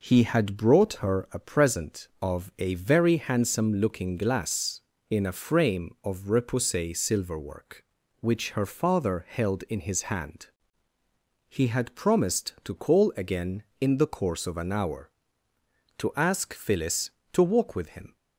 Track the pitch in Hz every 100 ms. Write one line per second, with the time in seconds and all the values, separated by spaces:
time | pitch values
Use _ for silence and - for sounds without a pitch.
0 | - 123 113 117 101 101 110 160 214 -
1 | 98 95 - - - - 143 92 78 -
2 | - _ 95 90 92 - 95 90 95 160
3 | 170 165 - 123 117 - 110 101 104 -
4 | 92 90 104 127 160 - - - _ _
5 | _ 107 95 - - 160 143 92 85 -
6 | 101 95 98 117 120 127 - 90 85 85
7 | - 107 90 78 71 - _ - _ _
8 | _ _ 113 113 - - 98 - 175 185
9 | 120 87 - - 107 95 - 110 101 92
10 | - 98 76 - - _ _ _ _ _
11 | _ _ _ _ _ - 127 120 120 -
12 | 202 220 95 - - - - 92 - 180
13 | 214 - 92 90 90 98 - _ 135 135
14 | 151 - 92 82 - 85 87 104 92 67
15 | 67 _ _ _ _ _ _ _ _ -
16 | 147 - 170 190 - - - 95 80 -
17 | - _ _ - 175 233 226 - 85 -
18 | - _ _